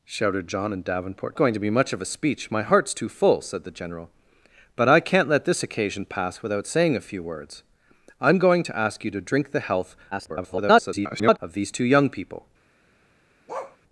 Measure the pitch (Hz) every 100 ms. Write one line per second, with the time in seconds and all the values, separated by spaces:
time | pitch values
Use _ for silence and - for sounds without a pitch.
0 | _ - 104 95 85 98 107 95 87 90
1 | 92 95 - - 139 107 104 113 135 104
2 | 92 - 151 - - 110 107 196 - -
3 | 110 - 196 95 - 92 90 - 87 85
4 | 82 _ _ _ _ _ _ - 120 160
5 | 160 185 147 143 - 175 - - 101 101
6 | 92 - 90 - 107 104 - 160 170 110
7 | - 98 82 78 73 - _ _ _ _
8 | _ _ 127 185 180 180 - 101 107 -
9 | 110 98 87 135 143 143 - 95 92 -
10 | - 196 - 80 90 - 202 226 104 98
11 | 101 - 110 107 87 95 101 - 123 143
12 | 139 - 87 - _ _ _ _ _ _
13 | _ _ _ _ - 523 - _ _